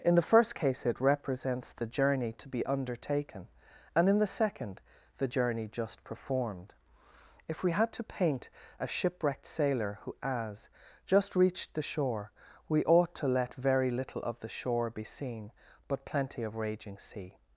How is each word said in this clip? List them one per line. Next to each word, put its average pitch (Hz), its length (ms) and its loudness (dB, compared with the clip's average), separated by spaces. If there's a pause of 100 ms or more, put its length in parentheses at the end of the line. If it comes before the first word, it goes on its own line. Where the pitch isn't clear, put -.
In 175 120 6
the 170 120 4
first 226 280 6
case, 131 320 0
it 117 120 0
represents 131 720 0
the - 120 -4
journey 131 480 0
to - 160 -12
be 127 160 -2
undertaken, 135 840 -4 (460)
and 175 140 4
in 202 100 4
the 214 80 4
second 131 540 -2 (380)
the 135 100 0
journey 120 420 0
just - 360 -6
performed. 110 720 -6 (720)
If - 160 -6
we 180 80 2
had 214 220 0
to 220 100 -6
paint 151 460 -2 (280)
a - 80 -4
shipwrecked - 640 0
sailor 120 560 0
who - 180 -8
as 117 480 -6 (340)
just - 320 2
reached 180 380 2
the 156 80 -2
shore, 120 500 -2 (360)
we 151 180 2
ought 170 300 6
to 143 120 0
let 127 280 0
very 131 340 2
little 123 320 -4
of 113 180 -6
the 110 100 -8
shore 117 420 -2
be 107 140 -8
seen, 113 460 -6 (360)
but - 180 -4
plenty 135 380 -2
of 110 120 -4
raging 107 440 -6
sea. - 400 -6 (160)